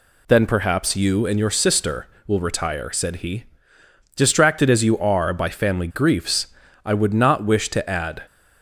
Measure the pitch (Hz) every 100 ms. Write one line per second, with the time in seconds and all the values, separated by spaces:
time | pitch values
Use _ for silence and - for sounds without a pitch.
0 | _ _ - 117 110 110 95 90 - 95
1 | 95 95 104 104 107 - 185 - 82 62
2 | - _ - 101 87 - 82 76 58 -
3 | 87 87 85 104 - _ _ _ _ _
4 | _ - 139 - 156 156 135 117 110 110
5 | 104 95 82 87 85 - 104 92 87 -
6 | 151 101 - - - - - _ - 104
7 | 107 107 127 147 107 107 - - - 90
8 | 82 80 - _ _ _